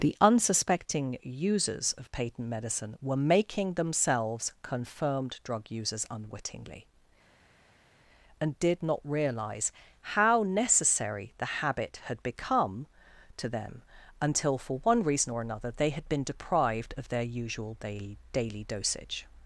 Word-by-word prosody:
The 150 - +3
unsuspecting 185 - +5
users 180 +10 +1
of 130 -3 -17
patent 120 -1 -5
medicine 115 -1 -4
were 135 0 -1
making 185 +6 +3
themselves 125 -9 +1
confirmed 130 +1 -3
drug 115 -3 -6
users 110 -1 -3
unwittingly, 110 -2 -11 1.5
and 155 -3 -3
did 175 0 +2
not 155 -2 0
realize 115 -9 -1 0.3
how 225 +2 +5
necessary 180 - +4
the - - -3
habit - - -2
had - - -7
become 115 +10 0 0.5
to - - -4
them - - -8 0.4
until 150 -2 +2
for 130 +2 -6
one 230 +7 +5
reason 140 - +2
or 115 0 -3
another 115 +1 -6
they 150 +6 +1
had 165 +1 -9
been 145 -3 0
deprived 115 -2 0
of 135 - -10
their 120 -1 -1
usual 115 -2 -6
daily 105 -1 -9
daily 110 -5 -3
dosage. 105 -2 -3
130 Hz, 125 wpm, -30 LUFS, 115-160 Hz, 1.5 s, unsuspecting